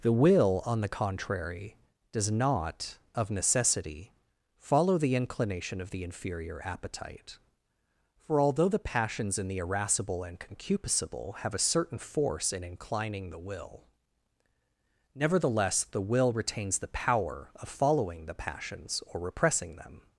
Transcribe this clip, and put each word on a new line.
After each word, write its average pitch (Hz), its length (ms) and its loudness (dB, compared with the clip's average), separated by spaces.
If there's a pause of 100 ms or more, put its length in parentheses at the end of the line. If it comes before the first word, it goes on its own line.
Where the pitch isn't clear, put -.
The 117 100 4
will, 117 540 6
on 113 160 0
the 104 80 0
contrary, 95 840 -4 (360)
does 107 200 0
not, 107 680 0 (160)
of 110 160 -2
necessity, 98 840 0 (440)
follow 175 400 4
the 143 160 2
inclination 104 680 -2
of 92 80 -8
the 90 160 -6
inferior 82 580 -8
appetite; - 760 -10 (760)
for 151 240 0
although 143 300 4
the 202 100 0
passions 110 580 0
in 95 120 -2
the 95 80 -4
irascible 95 680 -2
and 87 160 -12
concupiscible - 1000 -6
have 104 140 -4
a - 120 0
certain - 320 -2
force 104 560 -2
in 90 100 -6
inclining 98 680 -6
the 87 160 -12
will; 95 420 -10 (1300)
nevertheless 135 720 4
the - 160 -2
will 120 320 4
retains 104 460 -2
the - 100 -6
power 80 680 0
of - 120 -12
following 101 580 0
the 82 80 -8
passions - 720 -8
or - 120 -6
repressing 90 560 0
them. - 280 -18 (140)